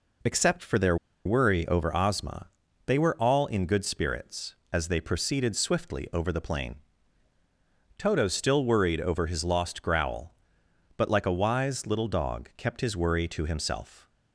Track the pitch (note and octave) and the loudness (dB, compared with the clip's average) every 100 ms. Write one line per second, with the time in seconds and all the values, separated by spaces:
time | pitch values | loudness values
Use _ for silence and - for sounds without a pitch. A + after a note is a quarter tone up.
0 | _ _ - - F3 E3+ - A2+ F#2 F2 | _ _ -2 2 2 0 -2 2 4 2
1 | _ _ - B2 A#2+ F2+ - F2 E2 E2 | _ _ 0 2 4 2 2 2 2 2
2 | G2 F#2+ - - - _ _ _ - C3+ | 0 0 -8 -12 -16 _ _ _ -2 2
3 | E3 - A#2 C#3 C#3+ G#2 F2 G2+ - - | 2 2 2 2 0 -2 2 0 0 -2
4 | D2+ A#1+ - - - _ _ F2 E2 E2+ | -2 -2 -8 -14 -14 _ _ -4 0 -2
5 | - F2 - C#3 B2 G2 - F3 - C2+ | 0 -4 -2 0 0 -2 -2 -2 -4 -10
6 | - F2 E2 E2 - D2 B1+ - _ _ | -4 -2 -2 -4 -4 -6 -6 -12 _ _
7 | _ _ _ _ _ _ _ _ _ - | _ _ _ _ _ _ _ _ _ -4
8 | - F#3+ G2+ - C3 C#3+ A#2+ A2+ F2+ D#2+ | 0 2 2 0 2 2 4 4 4 2
9 | E2 E2 E2 E2+ F2 F2 F2 - - E2 | 0 0 -2 -2 0 0 0 -6 -2 0
10 | C#2 A#1 - _ _ _ _ _ _ - | 0 -6 -12 _ _ _ _ _ _ -4
11 | A2+ G#2 G2 F2+ G#2 B2 C3+ C3 - G#2+ | 2 2 2 2 2 2 -2 -4 -4 -2
12 | A2+ F#2+ C2+ A#1+ C2+ - A#2+ - B2 F#2+ | 0 -2 -2 -4 -10 -6 -6 -4 -4 0
13 | E2+ E2+ E2+ - D#2 D#2 - A1+ - - | 0 2 0 -4 -4 -2 -4 -6 -8 -20
14 | _ _ _ | _ _ _